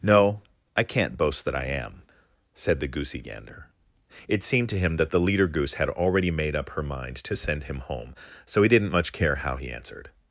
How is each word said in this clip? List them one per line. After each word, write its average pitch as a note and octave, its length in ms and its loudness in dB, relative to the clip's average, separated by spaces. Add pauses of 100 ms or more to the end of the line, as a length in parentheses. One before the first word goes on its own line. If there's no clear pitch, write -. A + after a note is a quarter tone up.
"No, G#2 400 6 (340)
I A2+ 80 2
can't - 340 -2
boast D2+ 280 0
that C#2 100 -2
I C2 100 -4
am," C2 380 -6 (500)
said E2 260 0
the D2+ 80 -2
goosey C#2 320 -4
gander. A1 480 -14 (600)
It G#2 160 2
seemed A#2+ 260 2
to G2+ 100 -2
him E2 180 2
that D#2 120 2
the F2+ 100 2
leader F#2+ 280 4
goose D2+ 280 -2
had D2+ 140 0
already F#2 420 2
made D#2 240 -2
up D2 160 -4
her D#2 120 -6
mind C2 340 -6
to - 180 -6
send D2 280 -2
him C#2 160 -8
home, B1+ 340 -8 (320)
so - 160 2
he A2 80 8
didn't G#2 220 6
much E2+ 220 2
care D2 220 2
how C2+ 200 -4
he B1 160 -10
answered. - 400 -12 (200)